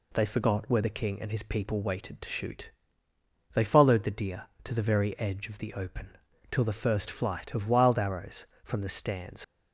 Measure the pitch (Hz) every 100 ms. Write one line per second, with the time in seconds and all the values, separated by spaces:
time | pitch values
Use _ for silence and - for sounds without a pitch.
0 | _ - 107 123 113 104 - 117 104 -
1 | 107 98 107 107 - 110 101 107 101 92
2 | - - - - - - - _ _ _
3 | _ _ _ _ _ - 110 151 139 113
4 | 104 104 98 90 - _ - 113 107 104
5 | 104 - 104 95 - 104 110 - 92 -
6 | - - _ _ - - 113 101 120 104
7 | - - 113 90 - 117 104 120 127 117
8 | 101 92 - - - _ - 107 98 -
9 | - 92 90 - - _ _